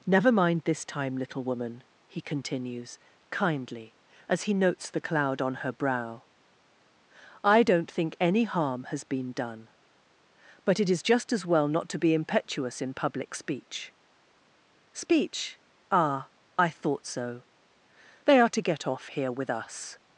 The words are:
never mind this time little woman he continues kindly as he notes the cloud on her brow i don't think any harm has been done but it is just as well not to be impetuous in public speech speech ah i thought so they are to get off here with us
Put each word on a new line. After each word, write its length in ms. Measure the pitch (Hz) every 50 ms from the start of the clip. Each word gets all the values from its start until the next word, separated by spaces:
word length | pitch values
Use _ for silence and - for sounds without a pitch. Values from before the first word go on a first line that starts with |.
| _
never 240 | 180 185 190 180 254
mind 300 | 233 202 180 170 170 165 -
this 200 | 165 156 - -
time 320 | - - 147 139 135 131
little 280 | 131 131 - - 139 127
woman 400 | 127 127 120 123 117 117 123 - _ _ _ _
he 140 | _ - 170
continues 760 | - - 151 143 127 - 143 131 127 123 120 120 120 - - _ _ _ _ _ _ _
kindly 680 | - - 208 175 156 139 127 - 123 117 113 110 _ _ _ _ _ - -
as 160 | - 185 170 -
he 100 | 214 202
notes 360 | 190 190 180 170 _ - -
the 160 | - 160 -
cloud 380 | - 165 151 143 135 135 131 135
on 180 | 131 131 123
her 100 | - 131
brow 520 | 123 _ 143 139 127 123 117 113 113 127 _ _ _ _ _ _ _ _ _ _ _ _ _ _ _ _ _ _ _ - - - - - -
i 180 | 202 208 226
don't 280 | 233 226 185 170 170 -
think 260 | - - 165 160 - _
any 240 | 185 170 185 226 233
harm 400 | 196 - 175 156 135 127 127 131
has 180 | - 160 139 -
been 280 | _ 139 131 127 127
done 380 | 123 - 123 120 113 110 113 _ _ _ _ _ _ _ _ _ _ _ _ _ _ _ _ - - _ _
but 140 | - 180 -
it 100 | 208 175
is 140 | 185 160 -
just 280 | - 233 240 - -
as 140 | 254 202 175
well 220 | 175 170 156 147
not 200 | 147 151 170 - -
to 100 | - 151
be 160 | 175 165 160
impetuous 680 | 156 156 - - 220 - - - 151 135 120 - -
in 140 | 135 127 135
public 400 | - - 139 - 131 - _ -
speech 580 | - - - 147 120 _ _ - - - - _ _ _ _ _ _ _ _ _ _ _ _ _ _ _ _ _ _ _ _
speech 680 | _ - - - 339 302 208 - - - - - - _ _ _ _ _ _ _
ah 380 | 196 180 160 147 139 135 135 - _ _ _ _ _
i 120 | - 180 160
thought 360 | - - - 160 139 - _
so 380 | - - 131 123 123 120 123 _ _ _ _ _ _ _ _ _ _ _ _ - - - _ _
they 140 | - 285 247
are 100 | 233 226
to 120 | - 220
get 240 | 180 190 160 - -
off 220 | 151 131 - - -
here 240 | - 147 135 127
with 180 | 123 131 135 123
us 480 | 123 113 107 - - - - - - _ _ _ _